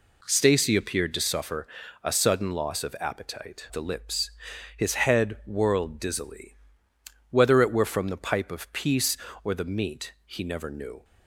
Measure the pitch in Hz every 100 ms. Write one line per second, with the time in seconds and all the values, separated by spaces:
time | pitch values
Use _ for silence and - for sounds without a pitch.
0 | _ _ - - 139 139 - 104 - 98
1 | 85 82 - 82 - 80 - - - -
2 | - - 113 95 95 87 76 - 76 -
3 | 80 - - - - - - 80 82 85
4 | - - - - - - - - 104 -
5 | - 120 110 - - 101 107 98 82 76
6 | 87 80 73 - - _ _ _ _ _
7 | - _ _ 123 123 131 113 113 107 104
8 | 95 87 - 101 95 85 - - 147 131
9 | - - - - 104 92 87 101 92 76
10 | - - _ - 87 85 80 71 65 62
11 | _ _